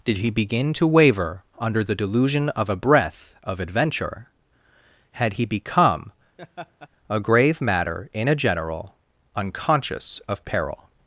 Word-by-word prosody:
Did 115 -4 0
he 115 +5 -1
begin 115 +7 -1
to 165 +1 +3
waver 105 - +4 0.2
under 110 -1 -1
the 105 - -2
delusion 130 +8 0
of 110 -6 -2
a - - -1
breath 90 - +2
of 95 0 -7
adventure? 115 - -3 0.8
Had 115 -5 -2
he 120 - -2
become, 105 -3 +1 1.0
a 110 - 0
grave 120 +9 +4
matter 85 - -2
in 110 +4 -2
a 155 - +4
general, 80 - -3 0.4
unconscious 135 - -1
of - - -6
peril? - - -5
110 Hz, 135 wpm, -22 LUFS, 100-135 Hz, 1.0 s, waver